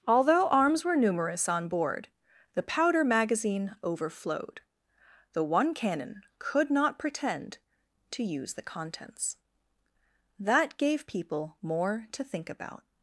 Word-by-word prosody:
Although 285 +10 +7
arms 280 +4 +5
were 350 0 +2
numerous 175 -9 +2
on 170 -1 0
board, 170 -1 -2 0.5
the - - -1
powder 325 0 +4
magazine 225 -4 +2
overflowed. 165 -2 -5 0.7
The 160 - +1
one 175 - +3
cannon 210 - -4 0.2
could 295 +2 +1
not 285 +1 +2
pretend 305 -1 -4 0.5
to 250 - -4
use 155 -11 -5
the - - -10
contents. 160 +1 -6 1.0
That 235 +10 +3
gave 295 +1 0
people 155 - -6
more 190 +6 -2
to 275 - -5
think 190 -11 -8
about. - - -11
220 Hz, 125 wpm, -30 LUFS, 170-285 Hz, 1.0 s, Although